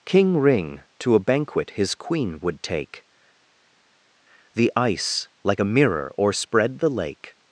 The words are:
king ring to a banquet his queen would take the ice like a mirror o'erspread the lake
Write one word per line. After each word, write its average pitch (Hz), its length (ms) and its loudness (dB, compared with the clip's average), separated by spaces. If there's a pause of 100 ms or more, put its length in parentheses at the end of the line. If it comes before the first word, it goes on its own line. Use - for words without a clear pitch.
king 190 340 4
ring 101 440 0 (180)
to 120 160 2
a 107 40 6
banquet 131 520 -2
his 98 240 -4
queen 107 460 -6
would 82 220 -6
take - 420 -8 (1500)
the 117 220 2
ice 117 520 -2 (160)
like 101 180 0
a 104 60 2
mirror 101 540 2
o'erspread 110 600 0
the 160 120 0
lake 87 440 -8 (160)